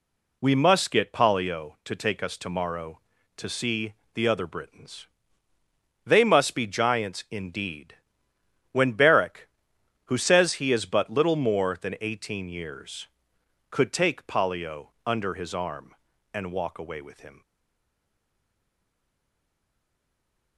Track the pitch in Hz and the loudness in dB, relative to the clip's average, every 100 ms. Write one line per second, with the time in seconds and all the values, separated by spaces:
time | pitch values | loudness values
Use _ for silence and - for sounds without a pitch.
0 | _ _ _ _ 131 135 160 190 - 113 | _ _ _ _ 2 4 6 4 4 0
1 | 101 - 117 95 92 82 76 _ - 104 | 0 2 4 4 -2 -6 -10 _ -12 -4
2 | 110 98 90 - 98 90 87 85 80 78 | -4 -4 -6 -6 -6 -4 -4 -6 -10 -14
3 | _ _ _ - - - 120 110 110 - | _ _ _ -14 -10 -6 -4 -4 -6 -12
4 | _ - 113 101 85 85 71 - 76 - | _ -2 0 0 -4 -10 -12 -18 -20 -20
5 | - _ _ _ _ _ _ _ _ _ | -20 _ _ _ _ _ _ _ _ _
6 | - 185 226 156 - - 110 95 117 120 | 4 6 8 6 4 -4 -4 0 0 0
7 | 104 87 - 107 92 95 98 76 71 - | -2 -8 -12 -10 -8 -6 -8 -10 -18 -20
8 | _ _ _ _ _ _ _ 127 131 110 | _ _ _ _ _ _ _ 2 2 6
9 | 147 143 90 - - _ _ _ _ _ | 6 6 2 -8 -20 _ _ _ _ _
10 | - 123 - 180 170 - 135 117 92 107 | -4 -4 4 6 6 0 0 0 2 0
11 | 98 113 165 156 123 98 92 90 98 92 | 0 0 2 2 0 0 0 -4 -8 -8
12 | 110 110 - 101 90 87 82 69 - - | -8 -8 -10 -8 -8 -10 -10 -12 -16 -16
13 | - _ _ _ _ _ _ - 131 - | -16 _ _ _ _ _ _ -2 -2 0
14 | 180 131 - 113 95 90 82 76 71 _ | -2 -2 -4 -2 0 -2 -8 -10 -14 _
15 | - 113 98 87 85 90 87 71 - _ | -4 -2 -4 -6 -8 -6 -6 -8 -16 _
16 | _ _ _ 104 92 92 85 - 82 78 | _ _ _ -10 -6 -6 -6 -8 -12 -12
17 | 71 71 76 69 _ _ _ _ _ _ | -14 -20 -20 -20 _ _ _ _ _ _
18 | _ _ _ _ _ _ _ _ _ _ | _ _ _ _ _ _ _ _ _ _
19 | _ _ _ _ _ _ _ _ _ _ | _ _ _ _ _ _ _ _ _ _
20 | _ _ _ _ _ | _ _ _ _ _